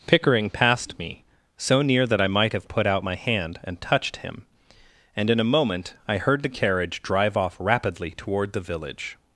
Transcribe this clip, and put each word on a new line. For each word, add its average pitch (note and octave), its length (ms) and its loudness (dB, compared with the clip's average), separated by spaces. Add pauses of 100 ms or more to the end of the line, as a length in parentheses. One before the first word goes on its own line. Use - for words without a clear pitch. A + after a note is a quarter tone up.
Pickering A#2 420 4
passed - 500 0
me, D#2 240 -10 (340)
so C3+ 240 2
near C3 260 4
that G#2+ 140 2
I G2 60 4
might G#2 260 2
have G2+ 140 -6
put G#2+ 200 0
out G2 160 0
my F#2 120 -4
hand F#2 480 -4
and F2+ 160 -8
touched - 380 -2
him, - 280 -14 (720)
and G#2+ 140 0
in A2+ 100 4
a A2+ 60 2
moment A#2 500 0 (120)
I G#2 100 0
heard C#3 260 0
the C#3 60 -4
carriage F#2 520 -2
drive G2+ 360 2
off F2+ 220 0
rapidly F#2 520 0
toward G2+ 420 -2
the G#2+ 60 -2
village. D#2+ 580 -8 (180)